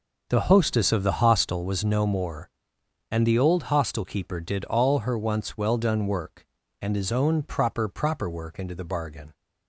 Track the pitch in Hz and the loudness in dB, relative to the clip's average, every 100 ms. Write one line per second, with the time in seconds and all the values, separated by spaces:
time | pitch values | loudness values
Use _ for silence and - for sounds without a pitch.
0 | _ _ _ 120 - 196 - 120 101 107 | _ _ _ 0 6 4 4 0 0 2
1 | 98 90 117 110 - 87 90 92 104 107 | 0 4 4 4 0 -4 -4 -2 0 0
2 | 104 98 90 80 90 _ _ _ _ _ | 0 0 -2 -6 -14 _ _ _ _ _
3 | _ 113 117 113 143 175 - 147 135 - | _ 0 4 4 4 2 2 0 0 -4
4 | 92 101 - 87 85 98 - 113 131 143 | -4 -6 -4 -8 -4 -6 -2 2 2 2
5 | 110 117 110 107 - - 107 120 113 110 | 0 -2 -2 -2 -4 -4 0 0 0 0
6 | 101 95 80 - _ _ _ _ 101 104 | 0 -2 -4 -16 _ _ _ _ -2 0
7 | 98 120 147 160 147 - 120 - 107 - | 0 0 2 0 -2 -2 0 0 -4 -2
8 | 151 156 92 82 80 - 92 87 85 90 | -4 -2 -4 -6 -8 -8 -8 -8 -4 -4
9 | 80 73 76 _ _ _ | -6 -10 -16 _ _ _